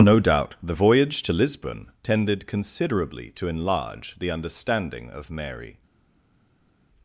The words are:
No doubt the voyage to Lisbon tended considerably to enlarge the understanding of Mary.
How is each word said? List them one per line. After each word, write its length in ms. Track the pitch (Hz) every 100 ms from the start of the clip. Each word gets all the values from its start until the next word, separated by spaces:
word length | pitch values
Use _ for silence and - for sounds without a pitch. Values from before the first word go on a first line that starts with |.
No 180 | 101 110
doubt 360 | 90 76 69 -
the 100 | 85
voyage 520 | 82 101 127 143 151
to 100 | -
Lisbon 540 | 85 143 - - 57 - _
tended 440 | - 107 104 101 -
considerably 840 | 104 101 - 165 104 80 62 58
to 180 | - 87
enlarge 680 | 80 90 87 58 52 - -
the 100 | 90
understanding 800 | 82 80 - - 110 87 60 60
of 200 | 76 -
Mary. 460 | 78 73 60 57 - _ _ _ _ _ _ _ _ _ _ _ _